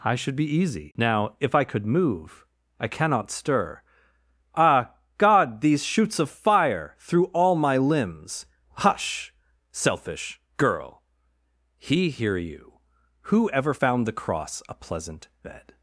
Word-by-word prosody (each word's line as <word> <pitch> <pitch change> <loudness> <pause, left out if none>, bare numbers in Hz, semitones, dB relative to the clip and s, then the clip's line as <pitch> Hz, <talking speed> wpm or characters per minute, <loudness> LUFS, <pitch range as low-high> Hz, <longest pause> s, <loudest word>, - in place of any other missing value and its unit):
I 115 +2 +1
should 135 +2 -4
be 150 +2 0
easy, 150 - -2
now, 110 -2 0
if 145 +1 -2
I 145 - +6
could 110 -5 -5
move... 110 - -2 0.3
I - - -3
cannot 130 -10 -1
stir. - - -3 0.7
Ah - - +5 0.3
God! 110 -2 +5
these 150 -1 +3
shoots 215 +6 +1
of 160 -5 -1
fire 215 -1 +2
Through 175 +1 +2
all 180 +1 +3
my 145 -4 +2
limbs! 125 - -2 0.3
Hush, - - 0 0.4
selfish - - -3 0.2
girl! - - -1 0.7
He 165 - 0
hear 110 -9 -3
you! 85 -7 -12 0.5
Who 215 +1 +3
ever 135 +1 0
found 125 -3 +1
the 110 - -3
cross - - -6
a - - -12
pleasant 80 -1 -11 0.2
bed? - - -19
135 Hz, 135 wpm, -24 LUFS, 110-160 Hz, 0.7 s, I